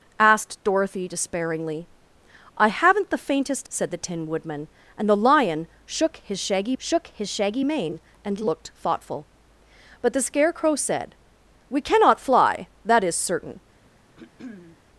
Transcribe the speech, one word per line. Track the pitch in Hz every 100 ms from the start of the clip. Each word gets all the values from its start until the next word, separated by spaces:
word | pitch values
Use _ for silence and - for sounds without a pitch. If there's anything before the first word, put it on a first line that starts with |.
| _ -
asked | 214 214 - -
Dorothy | 214 190 196 196 180
despairingly. | 175 - 175 165 160 160 156 170 - _ _ _ - - -
"I | 214
haven't | - 339 403 370
the | 269 -
faintest," | 277 269 269 -
said | - 170
the | 170
Tin | - 170 156
Woodman, | 160 160 147 156 _ _ -
and | 208
the | 208
Lion | 233 302 208 156 165 _ -
shook | - 214 -
his | - 190
shaggy | - 190 202 262
shook | - 330 -
his | - 202
shaggy | - 202 226
mane | 269 311 165 160 _ _
and | 202 202
looked | 214 160 -
thoughtful. | _ 175 156 - 131 156 _ _ _ _ - - -
But | 247
the | 277
Scarecrow | - 294 311 339 311
said, | 294 - 147 87 _ _ _ _ _ _
"We | 277
cannot | - 427 349 226
fly, | - 240 127 87 190 _
that | 196 226
is | 185
certain. | 160 - 170 151 - _ _ _ _ _ _ - _ 254 202 170 160 _